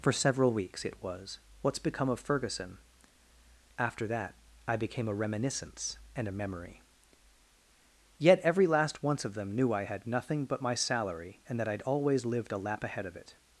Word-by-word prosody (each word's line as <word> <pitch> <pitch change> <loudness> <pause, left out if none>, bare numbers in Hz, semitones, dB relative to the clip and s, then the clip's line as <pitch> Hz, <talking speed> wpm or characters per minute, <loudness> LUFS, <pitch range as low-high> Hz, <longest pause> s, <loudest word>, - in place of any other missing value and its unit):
For 135 - +5
several 130 -1 +5
weeks 100 -5 -3
it - - -7
was: 95 +1 -8 0.2
'What's - - +1
become 135 - -1
of 120 - 0
Ferguson?' 100 -9 -2 1.0
After - - -1
that - - -3 0.3
I 115 - +2
became 115 +1 -3
a 105 - -1
reminiscence 110 +5 -3 0.2
and - - -3
a 100 0 -6
memory. 95 -4 -7 1.4
Yet 180 +4 +9
every 185 +3 +6
last 155 -3 +3
once 145 -1 +1
of 100 - -5
them 100 -1 -6
knew 130 -2 +3
I 100 -1 0
had 100 0 -7
nothing 125 +5 -1
but 130 - -3
my 125 -1 +1
salary 105 -7 -1
and 120 -2 -4
that 110 - -1
I'd 105 -2 -3
always 140 -1 +2
lived 115 -1 -2
a 105 - -1
lap 105 +2 -4
ahead - - -4
of - - -10
it." - - -17
115 Hz, 180 wpm, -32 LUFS, 100-135 Hz, 1.4 s, Yet